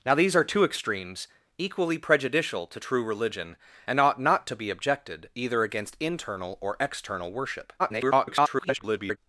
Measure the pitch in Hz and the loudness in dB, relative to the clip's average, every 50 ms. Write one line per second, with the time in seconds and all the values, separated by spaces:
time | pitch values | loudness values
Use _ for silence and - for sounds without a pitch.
0 | _ 131 139 147 180 196 170 175 151 - - 208 190 - - - - 113 104 95 | _ 4 4 4 4 4 4 4 2 4 4 4 4 4 2 -4 -4 -4 -4 -4
1 | 92 90 92 - - _ _ _ _ _ _ - 175 196 - - 180 165 160 156 | -6 -10 -12 -14 -14 _ _ _ _ _ _ -6 -6 -6 -2 -2 0 0 0 -2
2 | - - 156 143 135 127 127 160 156 - - 92 87 - - 113 - - 131 123 | 4 4 4 4 6 2 2 0 0 0 -4 -4 -6 -6 -10 -12 -4 -2 0 0
3 | 117 110 107 104 117 110 98 95 85 85 82 _ - - - - - - 127 139 | 0 0 -2 0 0 -2 -2 -4 -8 -10 -12 _ -20 -20 -20 -12 -6 0 2 4
4 | 139 143 - 123 131 151 180 - - - 131 104 110 101 95 90 - - 143 - | 4 4 4 2 2 2 2 2 0 -8 -10 -6 -4 -6 -6 -2 0 0 0 0
5 | _ - 85 80 85 - _ - 123 120 120 117 110 101 117 107 104 - - _ | _ -12 -12 -12 -14 -14 _ -6 -4 0 2 0 0 0 -2 -6 -6 -8 -8 _
6 | 156 160 175 170 - - 101 92 90 90 98 - - 98 104 - 135 - - - | -4 -4 -4 -6 -6 -10 -8 -8 -8 -8 -8 -6 -6 -6 -2 -2 -4 -4 -4 -10
7 | - - 101 90 87 87 98 123 135 - - - - - - _ 185 - 107 110 | -8 -8 -6 -6 -6 -6 -6 -6 -8 -6 -8 -10 -12 -16 -2 _ -2 -2 0 0
8 | 120 135 131 135 - - - - 147 - - 135 - - 135 - - 107 110 98 | 2 4 4 4 2 2 2 2 2 4 2 -2 0 0 -4 -2 -2 -4 -2 -2
9 | 101 95 87 _ _ | -2 -4 -6 _ _